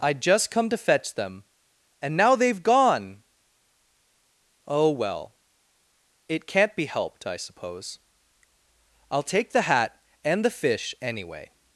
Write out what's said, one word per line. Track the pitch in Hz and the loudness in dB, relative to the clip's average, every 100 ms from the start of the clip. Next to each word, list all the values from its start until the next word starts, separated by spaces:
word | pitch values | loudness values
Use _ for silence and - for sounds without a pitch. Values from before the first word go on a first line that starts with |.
I'd | 143 143 | 0 0
just | 170 208 - | 2 2 2
come | 226 226 | -2 -2
to | 220 | -2
fetch | - 143 - | 2 2 0
them. | - 98 95 _ _ _ _ _ _ | -6 -8 -10 _ _ _ _ _ _
And | 139 160 | -4 2
now | 220 | 4
they've | 254 247 202 | 4 2 2
gone! | 190 254 254 131 98 101 _ _ _ _ _ _ _ _ _ _ _ _ _ _ - | 2 4 4 2 -4 -16 _ _ _ _ _ _ _ _ _ _ _ _ _ _ -4
Oh, | 143 156 | 2 2
well, | 139 104 82 - _ _ _ _ _ _ _ _ _ - | 2 -4 -4 -12 _ _ _ _ _ _ _ _ _ -8
it | 160 - | -8 0
can't | 196 208 | 2 2
be | - | 0
helped, | 147 120 87 _ 101 | -4 -2 -4 _ -8
I | 90 | -8
suppose. | - - 90 90 - - _ _ _ _ _ _ _ _ _ _ _ | -10 -12 -12 -10 -14 -18 _ _ _ _ _ _ _ _ _ _ _
I'll | 139 | -6
take | 143 190 240 | -2 -2 0
the | - | -2
hat | 160 131 110 _ _ _ | 2 2 2 _ _ _
and | 147 185 | -2 0
the | 226 | 0
fish, | - 143 107 - - | 0 0 0 -4 -8
anyway." | 123 113 85 78 - _ _ | -8 -6 -10 -14 -16 _ _